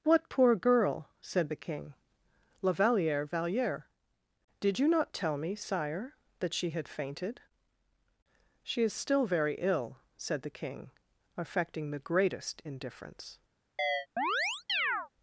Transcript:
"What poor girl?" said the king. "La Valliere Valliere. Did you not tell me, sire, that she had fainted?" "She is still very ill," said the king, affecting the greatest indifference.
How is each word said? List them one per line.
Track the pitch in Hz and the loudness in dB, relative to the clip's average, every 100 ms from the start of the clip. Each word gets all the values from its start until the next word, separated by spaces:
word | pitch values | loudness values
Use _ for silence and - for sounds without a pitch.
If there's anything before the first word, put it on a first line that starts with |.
"What | 302 320 _ | 6 4 _
poor | - 254 | 4 6
girl?" | 214 247 247 175 139 - _ | 6 4 6 4 0 -8 _
said | - 185 147 | -2 0 0
the | 156 | -4
king. | - 147 147 - _ _ _ _ _ _ | -6 -6 -8 -16 _ _ _ _ _ _
"La | 185 | -2
Valliere | 175 214 226 160 147 | 2 2 4 2 0
Valliere. | 151 170 170 214 233 147 - _ _ _ _ _ _ _ | -2 -4 -2 0 -2 -4 -8 _ _ _ _ _ _ _
Did | 202 196 | -2 2
you | 294 | 4
not | 330 - | 4 0
tell | - 170 143 | -2 -2 0
me, | 160 208 | -4 -6
sire, | - 185 151 165 262 _ _ _ | -4 -2 -2 -4 -8 _ _ _
that | 175 | -4
she | - 175 | -2 -2
had | 156 147 | -4 -6
fainted?" | - 139 143 185 247 _ _ _ _ _ _ _ _ _ _ _ _ | -6 -6 -4 -6 -8 _ _ _ _ _ _ _ _ _ _ _ _
"She | - - | -6 0
is | 220 | 0
still | - - 277 | 0 0 2
very | 226 170 151 | 4 2 2
ill," | - 190 165 120 131 _ _ | 0 0 0 -2 -10 _ _
said | - 147 | -4 -4
the | 143 | -4
king, | - 139 139 - _ _ _ _ - | -8 -8 -8 -14 _ _ _ _ -8
affecting | 170 190 165 165 151 | -4 -2 -2 -4 -6
the | 147 | -6
greatest | - 170 196 113 - - | 0 2 2 0 -10 -10
indifference. | 156 135 127 - - - - - _ _ _ - 147 143 - - 831 508 719 932 1077 - - 784 - _ | -10 -8 -10 -10 -16 -16 -18 -18 _ _ _ -4 -2 -2 -4 -2 0 2 0 -4 -6 -2 0 -2 -6 _